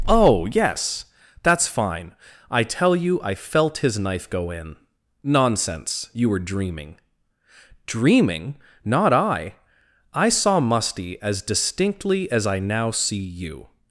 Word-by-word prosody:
"Oh, 200 Hz, -, +6 dB
yes! -, -, 0 dB, 0.4 s
That's 170 Hz, 0 st, +5 dB
fine 90 Hz, -6 st, -4 dB, 0.3 s
I 120 Hz, -, +2 dB
tell 180 Hz, -, +2 dB
you 175 Hz, +1 st, 0 dB
I 100 Hz, -, -3 dB
felt 155 Hz, +9 st, 0 dB
his 135 Hz, -7 st, 0 dB
knife 95 Hz, -3 st, -5 dB
go 85 Hz, -1 st, -5 dB
in." 80 Hz, -3 st, -12 dB, 0.5 s
"Nonsense, 130 Hz, -8 st, 0 dB
you 120 Hz, 0 st, +1 dB
were 100 Hz, -3 st, -1 dB
dreaming." 90 Hz, -4 st, -7 dB, 0.9 s
"Dreaming! 140 Hz, -, +2 dB, 0.3 s
Not -, -, +3 dB
I. -, -, +1 dB, 0.6 s
I 200 Hz, +9 st, +3 dB
saw 215 Hz, -5 st, +4 dB
Musty 115 Hz, -, -2 dB
as 105 Hz, -2 st, -3 dB
distinctly 190 Hz, -, -1 dB
as 115 Hz, -3 st, +1 dB
I 95 Hz, -2 st, -1 dB
now 110 Hz, +4 st, -2 dB
see 110 Hz, -3 st, -1 dB
you." 90 Hz, -3 st, -12 dB
115 Hz, 130 wpm, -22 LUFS, 95-160 Hz, 0.9 s, Oh